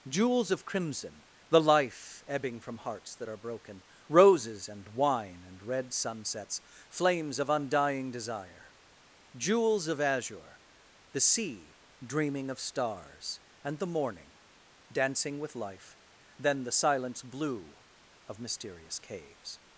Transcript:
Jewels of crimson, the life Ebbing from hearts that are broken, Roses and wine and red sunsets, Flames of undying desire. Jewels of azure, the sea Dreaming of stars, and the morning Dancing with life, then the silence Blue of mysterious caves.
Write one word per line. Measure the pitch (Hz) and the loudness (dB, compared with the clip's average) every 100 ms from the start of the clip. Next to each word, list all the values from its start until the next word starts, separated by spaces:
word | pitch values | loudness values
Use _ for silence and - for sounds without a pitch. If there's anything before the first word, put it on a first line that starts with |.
| 135 | -2
Jewels | 151 240 247 185 | 2 4 4 2
of | 190 | -2
crimson, | - 196 165 131 85 76 - - - | -2 -2 -2 -4 -8 -14 -20 -20 6
the | 165 | 8
life | 156 151 131 - - - | 8 6 4 -6 -16 -16
Ebbing | - 143 127 117 | -6 -4 -4 -6
from | 123 117 | -10 -10
hearts | - 104 - | -8 -10 -12
that | - 113 | -10 -10
are | 107 | -8
broken, | 117 113 - 95 - - - | -8 -10 -12 -18 -18 -20 4
Roses | 156 196 175 113 104 - | 10 10 10 2 -10 -10
and | 104 95 | -12 -10
wine | 110 143 123 101 87 | 0 2 2 -4 -14
and | 90 92 | -18 -14
red | 104 131 127 | -6 -4 -4
sunsets, | - 123 110 104 110 101 - - - - | -6 -6 -6 -8 -8 -8 -12 -12 -20 -14
Flames | - 180 175 151 123 | 2 2 2 -2 -2
of | 139 | 0
undying | 151 139 147 143 139 131 | 0 2 2 2 0 -6
desire. | 120 113 110 92 - - - - - - - - | -8 -6 -8 -10 -18 -20 -20 -20 -20 -20 -20 -20
Jewels | 123 131 226 226 214 160 | -6 0 2 2 0 -2
of | 143 | 0
azure, | 143 135 113 98 - - - - - - - | 0 0 -4 -12 -16 -20 -20 -20 -20 -20 -8
the | 139 | 2
sea | - - 202 101 78 - - - | 4 4 -2 -8 -16 -20 -20 -18
Dreaming | 123 143 147 139 135 | -4 0 0 -2 -6
of | 127 | -6
stars, | - - 120 95 - - - - - - | -6 -2 -2 -2 -12 -12 -12 -12 -14 -10
and | 143 151 | -8 -4
the | 185 | -2
morning | 165 135 90 - - - - - - - | 0 -2 -4 -18 -20 -20 -20 -20 -20 -6
Dancing | 143 135 135 151 143 | 0 0 0 -4 -6
with | 151 | -8
life, | 123 101 95 - - - - - - | -6 -8 -8 -18 -20 -20 -20 -20 -2
then | 143 139 | 0 0
the | 123 | 0
silence | - 156 139 127 120 | 2 4 2 -2 -8
Blue | 127 127 151 117 78 - - - - - - | -10 -4 -4 -4 -8 -20 -20 -20 -20 -20 -14
of | 107 | -12
mysterious | 120 - 110 87 82 - | -8 -8 -10 -14 -12 -12
caves. | - 98 90 - - - - | -10 -14 -14 -18 -16 -16 -20